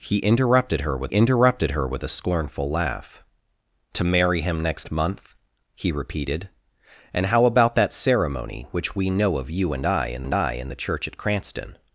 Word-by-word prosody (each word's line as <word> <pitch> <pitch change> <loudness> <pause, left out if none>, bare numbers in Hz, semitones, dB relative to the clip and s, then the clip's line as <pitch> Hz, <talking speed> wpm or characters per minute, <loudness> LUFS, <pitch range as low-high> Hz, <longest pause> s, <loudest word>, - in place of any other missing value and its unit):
He 105 - 0
interrupted 120 - +3
her 70 -2 -2
with 70 +5 -7
interrupted 120 - +4
her 70 -3 -2
with 65 +1 -6
a - - -3
scornful 75 -5 +1
laugh. 80 -5 -4 0.7
"To - - +1
marry 90 -1 +3
him 80 0 -2
next 80 -1 -3
month," 80 +5 -4 0.4
he - - -3
repeated. 75 +5 -5 0.6
"And 95 +2 0
how 120 +3 +5
about 120 -1 +4
that - - +3
ceremony 70 - 0
which 85 - -3
we 95 -2 -1
know 95 -3 +1
of 65 -1 -7
you 90 -1 -2
and 65 0 -3
I - - +1
in 60 +2 -8
and 65 +1 -3
I - - +1
in 65 +3 -8
the 70 - -9
church - - -3
at - - -14
Cranston?" 105 -2 -4
85 Hz, 185 wpm, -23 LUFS, 70-105 Hz, 0.7 s, how